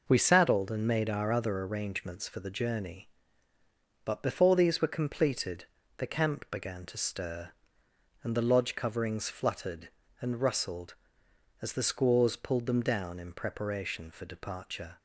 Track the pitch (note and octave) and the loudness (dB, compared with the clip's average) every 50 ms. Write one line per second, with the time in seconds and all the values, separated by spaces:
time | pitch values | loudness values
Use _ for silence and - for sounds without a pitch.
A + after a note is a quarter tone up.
0 | _ - C3+ A#2+ - - F3 F#3 F3 C#3 A2+ G2+ G2 - A2+ G#2+ A2 A2+ A#2 A2+ | _ 4 4 4 6 6 6 8 8 6 4 2 2 0 -2 0 2 2 2 2
1 | A2 G#2+ G#2 G#2 G#2+ G#2+ A#2 A#2+ A2+ A2+ G2 F#2+ F#2+ F#2 G#2+ G#2 G#2 G2+ F#2 - | 2 0 0 0 0 2 0 0 0 0 -2 -2 -2 -4 -4 -4 -4 -4 -6 -6
2 | - F#2+ F2 F#2+ - - - - F2+ G2 F#2+ - A#2 A#2 A#2 A2 G2 F2 F2 F2+ | -8 -8 -10 -8 -10 -10 -10 -8 -8 -8 -4 -2 -2 -2 -2 -2 -4 -6 -10 -14
3 | - - _ _ _ _ _ _ _ _ _ _ _ _ _ _ _ _ _ _ | -18 -20 _ _ _ _ _ _ _ _ _ _ _ _ _ _ _ _ _ _
4 | _ - G#2+ - - B2 - - F3+ F#3 F#3 F3+ F3+ E3+ D#3+ - E3 D3 - - | _ -4 -4 0 -2 -4 4 6 6 8 8 6 6 4 4 2 0 0 0 -2
5 | D3+ C#3+ - - D#3+ D3 B2 - - F#2 F2+ F2+ - _ _ _ _ _ _ - | -2 -2 2 2 2 2 2 -2 -6 -6 -6 -8 -12 _ _ _ _ _ _ -6
6 | C3 - - D#3 D#3+ D3+ C#3+ A#2+ - _ - G2+ - G2 F#2 F2+ F2+ - - - | -6 -4 0 0 0 0 0 -4 -8 _ -10 -8 -8 -8 -10 -10 -12 -12 -8 -6
7 | - - - - F2+ E2+ E2+ E2+ E2+ - _ _ _ _ _ _ _ _ _ _ | -6 -6 -4 -6 -6 -6 -6 -8 -10 -14 _ _ _ _ _ _ _ _ _ _
8 | _ _ _ _ - A#2+ A2+ A#2 A#2 A#2+ B2 B2+ B2 - - - - A2+ G#2 A#2 | _ _ _ _ -6 -2 0 0 4 6 4 4 4 2 -6 -4 -4 -2 -2 -2
9 | A2+ A2 A2 G#2+ - - - - - A#2+ - - - F#2+ E2+ E2 - - _ _ | -2 -2 -2 -4 -4 -6 -8 0 -2 -2 -2 -2 -8 -8 -8 -8 -14 -20 _ _
10 | _ _ _ _ - B2 A#2+ A#2 C3 B2+ - - - - F2 F2 F2 - - _ | _ _ _ _ -4 -4 -2 0 0 0 0 0 -4 -4 -6 -8 -10 -12 -16 _
11 | _ _ _ _ _ _ _ _ _ _ _ _ - G#2+ - C3+ A#2+ - - - | _ _ _ _ _ _ _ _ _ _ _ _ -10 -6 -4 -2 -2 -4 0 2
12 | C3+ B2 A#2+ B2 A#2+ A#2 - - - - C3+ B2 A#2+ B2 B2 B2 A2+ C3+ A#2+ G2+ | 4 4 6 6 4 4 2 -2 -4 -2 -2 0 0 0 0 2 2 2 0 0
13 | F#2 F2 F2 F2+ F2 F2+ E2 - - G#2 - - G#2+ G#2 G2+ G2+ F#2+ - - - | -2 -4 -6 -8 -10 -12 -10 -6 -6 -6 -6 -4 -4 -4 -4 -4 -4 -6 -8 -8
14 | E2 D#2+ - - F2+ E2+ F2+ - - G#2 F#2 F#2 F#2 _ - - F2+ E2 - _ | -10 -14 -12 -12 -12 -12 -12 -12 -8 -8 -8 -8 -10 _ -10 -10 -10 -12 -12 _